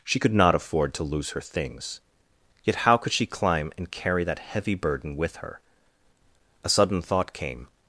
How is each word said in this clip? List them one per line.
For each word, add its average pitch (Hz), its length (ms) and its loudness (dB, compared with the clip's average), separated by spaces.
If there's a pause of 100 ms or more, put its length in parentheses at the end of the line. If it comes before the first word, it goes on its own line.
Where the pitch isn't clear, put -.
She - 160 -2
could 113 140 2
not 90 220 8
afford 76 380 0
to - 100 -6
lose 73 280 -4
her 69 100 -6
things. - 580 -8 (640)
Yet 110 120 0
how 117 220 6
could - 140 -4
she - 140 0
climb 82 520 0
and 85 140 -8
carry 90 320 0
that 85 160 -4
heavy 104 360 -4
burden 73 420 -4
with 82 200 -2
her? - 240 -14 (1040)
A 101 60 -4
sudden 98 320 4
thought 92 300 0
came. 65 380 -10 (200)